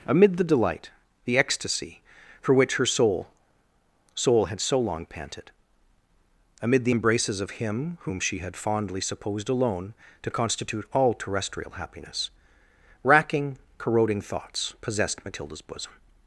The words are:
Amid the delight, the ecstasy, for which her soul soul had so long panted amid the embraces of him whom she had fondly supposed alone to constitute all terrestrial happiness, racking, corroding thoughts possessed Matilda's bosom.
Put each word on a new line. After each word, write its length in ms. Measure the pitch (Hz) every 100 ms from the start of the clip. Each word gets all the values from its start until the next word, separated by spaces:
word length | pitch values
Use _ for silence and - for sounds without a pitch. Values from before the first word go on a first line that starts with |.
| -
Amid 300 | 165 202 180
the 60 |
delight, 460 | 170 143 98 78 - _ _ _
the 120 | - 123
ecstasy, 640 | - - - - 82 - _ - - -
for 140 | -
which 220 | 131 127 -
her 80 |
soul 440 | 123 - 113 85 - _ _ _ _ _ _ _ _
soul 300 | - - 117
had 140 | 95 104
so 180 | - 135
long 280 | 113 80
panted 460 | 80 - 71 - - _ _ _ _ _ _ _ _ _ _ _
amid 220 | 113 131
the 80 | 120
embraces 500 | 120 110 117 - 98
of 120 | 98
him 480 | - 110 107 160 170
whom 180 | - 92
she 200 | - 95
had 180 | 92 -
fondly 420 | 110 107 101 95
supposed 500 | - - 107 104 104
alone 440 | 127 123 90 95 - - _
to 100 | -
constitute 560 | - 113 - - 110 -
all 200 | 135 131
terrestrial 580 | 107 - 98 95 82 80
happiness, 580 | - 80 - - - - _ _ _ _ _ _ -
racking, 540 | 127 151 - 147 143 131 _ _
corroding 440 | - 113 110 101
thoughts 540 | - 85 - - - -
possessed 460 | - 101 95 - 98
Matilda's 360 | - 80 -
bosom. 300 | - - - - _ _